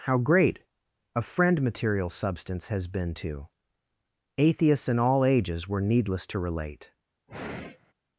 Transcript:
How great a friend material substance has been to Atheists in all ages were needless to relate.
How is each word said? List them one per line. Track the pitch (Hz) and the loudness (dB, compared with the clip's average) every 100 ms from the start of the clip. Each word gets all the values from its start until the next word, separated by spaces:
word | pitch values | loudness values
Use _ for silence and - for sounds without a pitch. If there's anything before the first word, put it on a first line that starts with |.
How | - 131 | 0 0
great | 123 180 143 - _ _ _ _ _ | 4 4 4 0 _ _ _ _ _
a | 117 | -6
friend | - - 180 170 | -4 0 2 4
material | 131 - 113 101 90 | 0 0 0 0 -2
substance | - 101 90 - 90 - | -2 -4 -4 -6 -8 -4
has | 104 90 | -4 -4
been | 95 87 | -4 -4
to | 80 82 73 73 _ _ _ _ _ _ _ _ - | -4 -8 -8 -12 _ _ _ _ _ _ _ _ 2
Atheists | 156 160 156 143 - | 2 4 4 4 2
in | 120 | 2
all | 120 135 | 2 4
ages | 131 131 90 82 92 | 4 4 2 -4 -4
were | 101 | -2
needless | 98 120 95 92 - | 2 2 2 -4 -4
to | 101 | -4
relate. | 87 82 78 73 - _ _ _ _ - - - - - _ _ _ | -2 -4 -6 -10 -20 _ _ _ _ -12 -12 -12 -14 -20 _ _ _